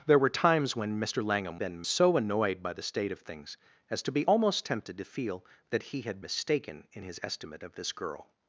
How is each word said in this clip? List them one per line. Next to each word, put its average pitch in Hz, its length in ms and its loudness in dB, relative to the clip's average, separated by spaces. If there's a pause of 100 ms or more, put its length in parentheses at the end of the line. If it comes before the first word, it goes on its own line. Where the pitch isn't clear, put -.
There 147 120 10
were 131 100 6
times 156 460 4
when 107 220 -2
Mister 110 240 -2
Langham 101 380 0
been 87 300 -6
so 180 300 4
annoyed 104 460 2
by 90 100 -4
the 85 100 -8
state 101 280 -2
of 90 80 -6
things 78 380 -14 (340)
as 110 120 -4
to 139 100 -2
be 143 120 0
almost 214 420 2
tempted 101 320 -6
to 98 80 -8
feel 101 400 -6 (240)
that - 240 -4
he 135 80 -6
had 98 200 -8
mistaken 85 680 -4
in 101 100 -12
his 90 200 -10
estimate 78 400 -10
of 87 120 -14
this - 180 -8
girl. - 380 -10 (180)